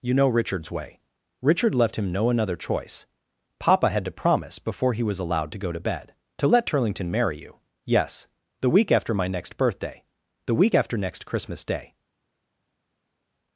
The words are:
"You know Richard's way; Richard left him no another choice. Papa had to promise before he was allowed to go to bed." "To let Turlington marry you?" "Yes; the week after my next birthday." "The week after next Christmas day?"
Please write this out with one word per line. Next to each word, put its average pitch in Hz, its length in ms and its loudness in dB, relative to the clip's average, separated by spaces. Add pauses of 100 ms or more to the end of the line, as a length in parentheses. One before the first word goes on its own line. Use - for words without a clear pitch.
"You 123 120 0
know 139 120 6
Richard's 110 440 0
way; 78 280 -8 (440)
Richard 170 320 4
left 120 200 2
him 98 160 -2
no 107 200 2
another 107 240 0
choice. - 500 -4 (540)
Papa 170 300 2
had 98 160 0
to - 60 -4
promise 123 460 -2
before 123 360 -2
he 113 100 -2
was 104 160 -2
allowed 82 320 -2
to 101 80 -10
go 92 120 -4
to 85 80 -6
bed." 87 340 -6 (260)
"To 139 80 2
let 226 180 4
Turlington 104 460 -2
marry 95 280 0
you?" - 180 -18 (280)
"Yes; 104 400 0 (360)
the 127 80 2
week 196 220 4
after 117 220 2
my 95 140 0
next 92 300 -6
birthday." 98 460 -2 (440)
"The 120 80 2
week 185 200 4
after 123 240 0
next 95 300 -4
Christmas - 380 -6
day?" 80 300 -6 (1600)